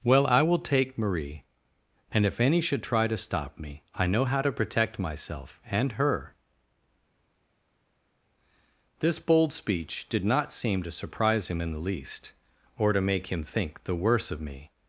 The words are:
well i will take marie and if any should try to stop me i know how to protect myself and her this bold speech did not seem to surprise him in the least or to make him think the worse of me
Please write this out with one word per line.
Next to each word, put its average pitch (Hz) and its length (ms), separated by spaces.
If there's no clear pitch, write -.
well 135 220
i 127 160
will 170 180
take 139 380
marie 80 460
and 104 140
if 98 160
any 147 180
should 135 220
try 113 260
to 110 100
stop 71 420
me 73 240
i 95 140
know 110 180
how 135 160
to 135 100
protect 113 460
myself 76 720
and 117 220
her 107 420
this 165 180
bold 160 340
speech - 560
did 101 160
not 139 280
seem 95 320
to 85 80
surprise 110 560
him 85 120
in 82 120
the 78 80
least 85 500
or 107 140
to 98 80
make 95 260
him 85 160
think 82 400
the 90 140
worse 107 340
of 78 100
me 71 320